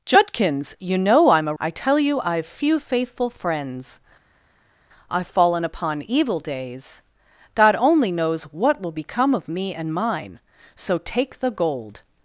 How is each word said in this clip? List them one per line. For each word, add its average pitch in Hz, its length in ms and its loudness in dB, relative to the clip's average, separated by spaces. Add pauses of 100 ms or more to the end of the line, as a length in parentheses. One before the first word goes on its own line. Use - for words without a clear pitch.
"Judkins, 190 760 2
you 185 180 -2
know 233 320 6
I'm 156 180 4
a. 151 120 -2
I 165 120 -2
tell 277 280 0
you 285 220 0
I've 165 240 -2
few 302 340 -2
faithful 247 520 -4
friends. 139 680 -6 (1080)
I've 180 160 -4
fallen 175 400 2
upon 156 380 -6
evil 247 360 0
days. 131 640 -10 (540)
God 214 220 6
only 269 340 4
knows 165 320 -2
what 185 380 -2
will 175 100 -6
become 240 420 0
of 185 160 -4
me 185 240 -4
and 160 180 -6
mine! 160 480 -6 (360)
So 175 240 -2
take - 400 -4
the 254 100 -2
gold." 139 540 -6 (220)